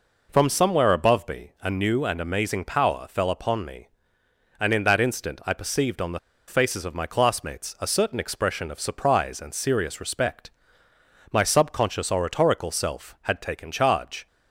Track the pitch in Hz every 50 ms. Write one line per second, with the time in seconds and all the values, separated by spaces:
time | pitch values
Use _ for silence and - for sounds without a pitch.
0 | _ _ _ _ _ _ - 139 143 139 - - 180 196 190 156 127 110 92 80
1 | 82 113 120 104 - - 71 60 62 - _ _ - 95 95 95 98 107 113 131
2 | 147 110 87 82 85 85 92 101 107 101 - 98 85 - - 147 139 87 73 64
3 | 65 - - - 92 92 87 _ - 117 113 110 90 69 65 64 - _ _ _
4 | _ _ _ _ _ _ _ _ _ _ _ _ 107 104 110 107 101 104 101 98
5 | 117 127 113 - - - 69 - - - 95 - 92 - - - 139 123 98 -
6 | 92 85 85 85 _ _ _ _ _ - - 131 127 - - 98 80 87 80 85
7 | 80 - - 123 123 120 - - - 80 67 - - - - _ - - - -
8 | 214 - - 113 - - - _ 104 95 - - 95 78 73 - - - - -
9 | - 143 135 101 71 67 65 - 73 73 - - - 135 131 110 87 71 - -
10 | - - - - 127 - - - _ - _ _ _ _ _ _ _ _ _ _
11 | _ _ _ _ _ - - 110 101 - - 147 156 147 - - 120 98 - -
12 | 90 - 98 92 87 85 - - 160 160 117 - - 85 - - - 82 67 -
13 | - - - _ _ - 98 - - - 82 - - 82 - - 135 135 107 71
14 | 62 - - - - _ _ _ _ _